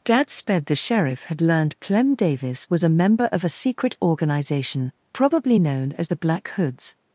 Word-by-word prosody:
"Dad 245 +5 +2
sped 185 - 0
the 150 - -1
sheriff 140 - 0
had 165 -1 -7
learned 160 -2 +1
Clem 240 +8 +1
Davis 135 - -2
was 175 0 +2
a 170 - +4
member 195 +9 +3
of 185 - -2
a 175 - 0
secret 255 - 0
organization, 145 -5 0 0.2
probably 265 -5 +2
known 140 -4 -1
as 170 0 -2
the 175 - -2
Black 165 +3 -3
Hoods." 150 -10 -4
165 Hz, 175 wpm, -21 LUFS, 145-220 Hz, 0.2 s, a